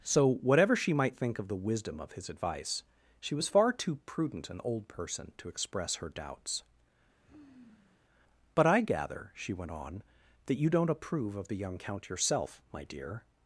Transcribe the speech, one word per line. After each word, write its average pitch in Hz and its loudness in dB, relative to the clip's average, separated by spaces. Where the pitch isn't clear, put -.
So, 143 6
whatever 139 6
she 202 0
might 135 2
think 120 -2
of 98 -6
the 104 -2
wisdom 95 -2
of 76 -10
his 92 -10
advice, 78 -4
she - -4
was 143 -2
far 226 6
too 156 -2
prudent 143 -4
an 92 -10
old 113 -2
person 80 -8
to - -12
express - -4
her 82 -8
doubts. 71 -8
"But 160 6
I 190 8
gather," - -2
she - -6
went 87 -6
on, 78 -8
"that 131 2
you 156 4
don't 165 4
approve 127 -2
of 101 -8
the 104 -4
young 92 -6
Count 101 -8
yourself, 92 -2
my 71 -8
dear?" 76 -10